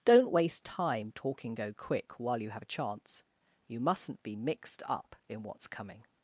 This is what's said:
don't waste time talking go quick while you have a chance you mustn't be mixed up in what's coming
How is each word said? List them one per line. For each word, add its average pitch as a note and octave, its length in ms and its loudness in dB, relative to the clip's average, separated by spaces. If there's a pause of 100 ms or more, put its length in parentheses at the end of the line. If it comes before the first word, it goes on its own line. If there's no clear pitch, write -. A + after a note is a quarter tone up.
don't A#3+ 260 10
waste E3+ 320 2
time A#2 500 -2
talking B2 420 -6
go G#2+ 220 -6
quick - 440 -4
while A#2+ 220 -2
you G#2+ 80 -6
have G#2+ 140 -10
a - 60 -16
chance - 560 -4 (440)
you A#2 120 -8
mustn't D3+ 440 0
be G#2+ 120 -6
mixed - 520 -4
up - 280 -4 (140)
in A2 140 -8
what's - 240 -8
coming G2+ 380 -14 (200)